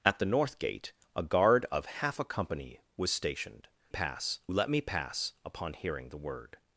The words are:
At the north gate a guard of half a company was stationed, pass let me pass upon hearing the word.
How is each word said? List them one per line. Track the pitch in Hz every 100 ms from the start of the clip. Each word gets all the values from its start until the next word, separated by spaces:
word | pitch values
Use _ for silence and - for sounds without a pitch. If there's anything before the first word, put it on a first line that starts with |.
At | 98 101
the |
north | 98 127 135 -
gate | 60 50 - _ _
a | -
guard | 78 90 101 123 -
of | 76 - -
half | 147 143
a |
company | 139 - 95 73 65 62 _ -
was | 92
stationed, | - 78 69 - - - _ _
pass | 95 80 64 - - -
let | 92 117
me | 147
pass | - 85 65 - - _
upon | - - 82
hearing | - 90 69 64
the | 76
word. | 73 64 57 - _